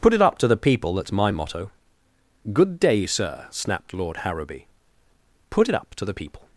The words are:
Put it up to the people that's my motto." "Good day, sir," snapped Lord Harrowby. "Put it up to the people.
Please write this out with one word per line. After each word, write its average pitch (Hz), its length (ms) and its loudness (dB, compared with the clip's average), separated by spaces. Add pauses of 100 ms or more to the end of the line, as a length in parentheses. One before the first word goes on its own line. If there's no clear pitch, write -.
Put 226 140 6
it 208 60 2
up 185 180 4
to 127 80 2
the 113 100 4
people 107 380 0
that's 95 160 -6
my 101 180 2
motto." 85 400 -6 (800)
"Good 170 280 2
day, 107 260 4
sir," 78 460 -4
snapped - 420 -6
Lord 90 240 -6
Harrowby. 80 480 -8 (840)
"Put 226 180 2
it 233 80 0
up - 200 -6
to - 100 -6
the 98 80 -6
people. - 320 -12 (120)